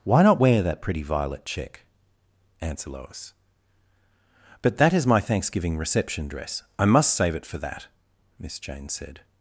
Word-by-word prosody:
"Why 170 - +6
not 205 -6 +6
wear 125 -5 +5
that 85 -4 -4
pretty 80 - -5
violet 75 -1 -5
check?" - - -9 0.8
answer 80 -4 -8
Lois." 70 +6 -14 1.3
But - - +1
that 155 +5 +6
is 175 -8 +2
my 115 -4 +5
Thanksgiving 95 -6 -2
reception 80 -1 -2
dress. 70 0 -8 0.2
I 100 - +3
must 140 +7 +6
save 85 -3 +1
it 80 - -9
for - - -10
that. - - -10 0.5
Miss - - -11
Jane 70 0 -12
said." - - -9
85 Hz, 160 wpm, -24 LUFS, 75-120 Hz, 1.3 s, Why